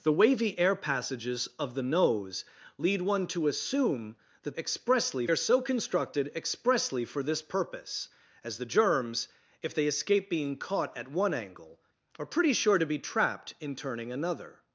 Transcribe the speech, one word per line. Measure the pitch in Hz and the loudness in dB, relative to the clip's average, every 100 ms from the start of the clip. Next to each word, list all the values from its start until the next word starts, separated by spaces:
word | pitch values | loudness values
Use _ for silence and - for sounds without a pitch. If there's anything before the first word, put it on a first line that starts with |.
The | 156 | 2
wavy | 156 233 233 226 180 | 6 6 6 2 2
air | 180 | 2
passages | 196 147 135 - 127 117 123 - - | 2 0 -2 -2 -4 -4 -4 -6 -6
of | 139 | -4
the | 123 | -2
nose | 127 165 165 110 98 92 - - - - | 0 4 4 2 -2 -10 -12 -20 -20 -2
lead | 170 196 | 0 0
one | 180 196 185 | 0 0 0
to | 175 151 | 0 0
assume | 127 - 285 247 127 110 113 _ _ | 0 -2 2 2 0 -6 -12 _ _
that | 151 135 | -8 -6
expressly | - - - 247 - 131 120 | -6 -6 2 2 2 -2 0
are | 160 | 0
so | - 254 | 4 2
constructed | 254 254 - 170 135 147 139 156 | 2 -2 0 0 0 -2 -2 -4
expressly | - - 240 247 - 127 | -6 -2 0 2 0 -2
for | 117 147 | -2 -2
this | 135 156 | -2 -4
purpose, | - 190 170 90 - - - _ _ _ | -2 -2 -2 -6 -10 -10 -10 _ _ _
as | 117 113 | -10 -8
the | |
germs, | 120 185 214 147 120 117 - _ _ _ | 0 4 4 4 0 -6 -8 _ _ _
if | 151 | -4
they | - 147 | 0 0
escape | 143 - 202 185 | 0 2 2 2
being | 165 143 139 | -2 -2 -4
caught | - 196 143 | -4 -2 -2
at | 123 120 | -6 -6
one | 156 202 | -2 0
angle, | 139 101 87 80 82 _ _ _ - | 0 -6 -14 -18 -20 _ _ _ -12
are | 147 | -4
pretty | 311 330 | 2 2
sure | 240 208 190 | 4 4 4
to | |
be | 160 151 | 2 -2
trapped | - 220 160 104 - - | -2 0 0 -2 -12 -10
in | 147 | -10
turning | 131 139 117 117 | -6 -6 -6 -6
another. | 127 170 135 80 - _ | -4 -2 -4 -8 -18 _